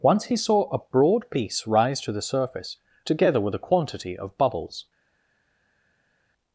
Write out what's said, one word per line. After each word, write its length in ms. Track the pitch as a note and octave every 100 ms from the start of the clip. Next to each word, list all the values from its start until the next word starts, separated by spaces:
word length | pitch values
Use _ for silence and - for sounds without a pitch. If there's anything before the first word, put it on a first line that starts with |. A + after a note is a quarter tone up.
Once 220 | C3 G#3
he 100 | -
saw 320 | A#3 - G#3 -
a 100 | D3 -
broad 380 | C3 D3 A3+ -
piece 380 | C3+ G2+ - -
rise 340 | A2 B2 C#3
to 100 | -
the 120 | G#2
surface 540 | - C3+ B2+ - F2+ - _ _
together 360 | - D#3+ F#3+ C3
with 140 | G2+
a 100 | G2
quantity 520 | - F#3 D3 G2 F#2 F2+
of 200 | G2 -
bubbles. 460 | C3 E2+ D#2+ - - _ _ _ _ _ _ _ _ _ _ _ _ _ _ _ _